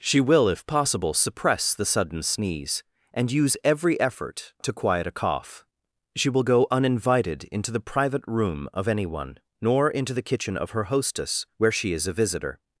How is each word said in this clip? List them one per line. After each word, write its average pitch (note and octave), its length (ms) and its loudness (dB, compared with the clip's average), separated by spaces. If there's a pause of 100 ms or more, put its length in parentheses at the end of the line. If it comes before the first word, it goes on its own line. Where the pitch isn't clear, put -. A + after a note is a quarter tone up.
She - 160 2
will C3+ 300 6
if - 160 -2
possible A2 480 0
suppress - 640 0
the G2+ 100 -4
sudden E2+ 380 -2
sneeze, E2 580 -4 (320)
and A#2+ 180 -2
use C#3+ 320 2
every D#3 360 2
effort - 520 -4 (120)
to A2 100 -2
quiet F2+ 320 0
a F2 60 -6
cough. - 520 -4 (520)
She - 120 -2
will C3 140 2
go B2 300 4
uninvited B2+ 800 2
into G#2 180 -4
the A2+ 100 -4
private C3+ 460 -2
room F#2 480 0
of G2 140 -2
anyone, D#2+ 500 -4 (240)
nor C3+ 300 2
into B2+ 240 -4
the A#2+ 80 -2
kitchen G#2+ 340 -4
of F2 140 -4
her A2 140 -2
hostess - 600 -2 (140)
where A2 120 4
she G2 220 -2
is D#2+ 140 -2
a F#2+ 60 -4
visitor. E2 460 -2 (220)